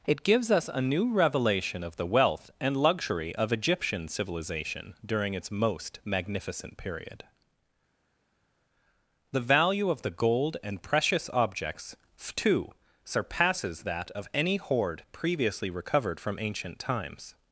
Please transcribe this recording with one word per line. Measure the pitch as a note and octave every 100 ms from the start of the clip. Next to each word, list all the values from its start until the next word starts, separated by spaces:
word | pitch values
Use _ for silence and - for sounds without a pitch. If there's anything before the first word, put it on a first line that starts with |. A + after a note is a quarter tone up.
It | - D3
gives | - A#3 A3+
us | F#3+ -
a | C3+
new | C3 D3 A#3+
revelation | G#3+ D#3+ C3+ A#2 G2 - F2+
of | E2+
the | - F2+
wealth | A#2+ A#2 D2+ - -
and | C3+
luxury | C3+ D3+ F3+ - F2 D#2+
of | - A2
Egyptian | A2+ G#2+ G#2+ - F#2+ E2
civilization | - F#2+ E2 D#2+ D#2+ D#2 - - - G#2
during | G#2+ G2+
its | F#2+ -
most | G#2 A2+ F2 - - G#2+
magnificent | F#2+ F2+ G2 - - - -
period. | G2+ E2 - - - _ _ _ _ _ _ _ _ _ _ _ _ _ _ _ _ _ _ _ _
The | C3+
value | A#2+ C#3+ F3 G3+ G3
of | C#3+
the | -
gold | F2 A2+ A#2 D3+ -
and | G#2 G2+
precious | - D3+ - F3+ -
objects | B2+ A2 G2 D#2 - - - _ _
ftu | - - A3+ D3 - - _ _
surpasses | - A#2+ - - F3 F#3+ F#2+ E2
that | G2 E2+ F2
of | G2+ F#2+
any | C3+ E3+ G3
hoard | - B2+ F#2+ D#2+ -
previously | - E3 E3+ A2+ - G2
recovered | F2 - D3 A2 E2
from | - G2
ancient | G#2+ G2+ F#2 -
times. | - A#2+ D2+ - - _ _